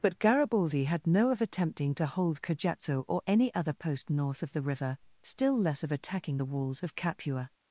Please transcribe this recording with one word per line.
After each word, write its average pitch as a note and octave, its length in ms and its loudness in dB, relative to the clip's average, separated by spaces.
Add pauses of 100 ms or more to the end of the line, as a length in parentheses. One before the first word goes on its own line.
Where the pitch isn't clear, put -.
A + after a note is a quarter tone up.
But F#3 160 2
Garibaldi G#3+ 680 4
had D#3+ 200 0
no G3 240 4
of B3+ 120 0
attempting D#3 540 0
to D#3 120 0
hold E3+ 340 -2
Cajazzo C#3+ 640 -2
or - 200 -2
any A3+ 260 4
other D#3+ 200 -2
post - 360 -4
north C#3+ 320 0
of D3+ 120 -6
the D3+ 80 -2
river, C3+ 360 -2 (260)
still C4+ 340 0
less E3+ 260 0
of D3 80 -4
attacking D3+ 480 -2
the C3+ 80 0
walls C3+ 380 -4
of E3+ 120 -8
Capua. C3+ 540 -4 (220)